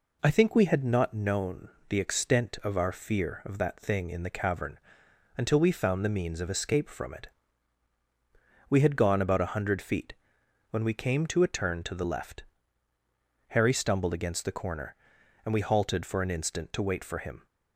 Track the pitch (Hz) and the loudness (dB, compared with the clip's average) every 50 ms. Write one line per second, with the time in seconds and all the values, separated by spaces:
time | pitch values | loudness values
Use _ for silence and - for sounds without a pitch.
0 | _ _ _ _ - 151 - - 220 220 - 233 208 165 175 143 131 120 117 120 | _ _ _ _ 2 4 6 6 4 6 6 4 6 6 4 0 2 2 2 2
1 | 127 - - 107 104 101 101 101 95 92 92 - - - _ _ _ - 104 101 | 2 2 -2 -2 0 0 0 0 0 -4 -6 -10 -14 -20 _ _ _ -2 -2 -2
2 | 92 - - - - - 131 120 117 101 - - - 104 98 92 87 92 - - | 0 0 -2 -4 2 4 2 2 2 -2 -8 -6 -6 -2 0 0 0 0 -2 -6
3 | - - 110 98 87 - - - - - 98 107 95 - - - - - 107 98 | -4 -2 0 0 0 -2 -4 -8 -12 -12 -4 -4 -4 -4 -4 -8 -4 -2 -2 -2
4 | 90 85 87 87 87 90 - - - 95 90 80 78 71 - - _ - - _ | -2 -6 -8 -6 -8 -8 -6 -2 -2 -2 -2 -2 -6 -10 -10 -14 _ -20 -20 _
5 | _ _ _ _ _ _ _ - 123 - 147 147 165 185 175 - - 98 92 95 | _ _ _ _ _ _ _ -6 0 2 4 4 4 2 2 2 0 0 0 0
6 | 101 104 107 95 87 82 82 82 90 85 95 - - - - 147 - - - - | 0 0 -2 -2 -2 -4 -4 -4 -4 -4 -4 -6 -2 0 0 0 0 -4 -10 -10
7 | - 64 - - - - _ _ _ _ _ _ _ _ _ _ _ _ _ _ | -10 -10 -10 -14 -18 -20 _ _ _ _ _ _ _ _ _ _ _ _ _ _
8 | _ _ _ _ _ _ _ _ _ _ _ _ _ _ 139 139 143 151 143 - | _ _ _ _ _ _ _ _ _ _ _ _ _ _ 4 6 6 6 6 6
9 | 113 98 98 98 95 92 95 90 90 - - 107 101 104 101 95 - - 104 85 | 4 6 6 4 4 2 2 2 2 0 -2 -4 0 0 0 -2 0 -4 -4 -4
10 | - - - _ _ _ _ _ _ _ _ _ _ _ - 113 110 113 110 - | -4 -8 -20 _ _ _ _ _ _ _ _ _ _ _ -4 -2 -2 -2 -2 -2
11 | - 127 127 143 160 160 - 180 180 - - - 104 90 85 85 85 - - 87 | -2 -2 0 0 -2 0 2 2 2 2 2 -2 -2 -2 -2 -4 -6 -10 -6 -4
12 | 90 87 78 - - - - - - _ _ _ _ _ _ _ _ _ _ _ | -2 -2 -2 -4 -6 -10 -16 -20 -20 _ _ _ _ _ _ _ _ _ _ _
13 | _ _ _ _ _ _ _ _ _ _ - 117 110 123 131 - - - 101 95 | _ _ _ _ _ _ _ _ _ _ 2 4 4 4 2 2 0 0 0 0
14 | 92 87 87 85 87 87 85 - - 95 - - - 95 82 76 67 - - _ | 0 -2 -2 -2 -4 -4 -6 -4 -6 -6 -8 -6 -8 -6 -6 -8 -10 -12 -14 _
15 | _ _ _ _ _ _ _ _ _ 113 110 107 98 - 110 107 101 - - 90 | _ _ _ _ _ _ _ _ _ -2 -2 -2 0 2 2 2 2 0 -2 -4
16 | 87 - - 95 92 92 90 82 80 - - 85 80 - - - 104 98 95 - | -4 -2 -4 -2 -2 -2 -2 -4 -4 -4 -6 -6 -8 -6 -4 -4 -2 -2 -2 -4
17 | - - 87 71 - 76 62 57 _ _ _ _ _ _ _ | -4 -8 -8 -8 -8 -10 -14 -14 _ _ _ _ _ _ _